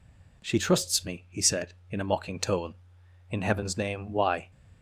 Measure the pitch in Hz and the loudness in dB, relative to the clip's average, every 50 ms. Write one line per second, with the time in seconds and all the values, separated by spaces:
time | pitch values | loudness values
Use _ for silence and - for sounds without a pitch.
0 | _ - - - - - - - - - - 107 - - 190 - - - - - | _ -20 -20 -20 -20 -20 -20 -14 -4 0 0 2 4 4 2 2 4 0 -2 -2
1 | - 92 90 87 - - - - 101 - - 90 87 - - - - - - 98 | -2 -4 -10 -10 -12 -10 -4 2 2 2 2 2 -4 -6 -12 -20 -12 -6 -4 -4
2 | 98 98 104 - - - 95 87 - - 101 87 85 82 - - - - - - | 0 0 0 0 0 -8 -6 -4 0 0 0 0 0 -4 -10 -14 -20 -20 -20 -20
3 | - - - - - - - 104 92 98 107 101 101 95 90 107 101 101 101 98 | -20 -20 -20 -20 -10 -6 -6 -2 0 0 0 0 0 -4 -2 -2 -2 -2 -2 -4
4 | 98 104 104 104 101 92 87 87 - - - - - - - - | -6 -2 0 2 2 2 2 0 -4 -12 -20 -20 -20 -20 -20 -20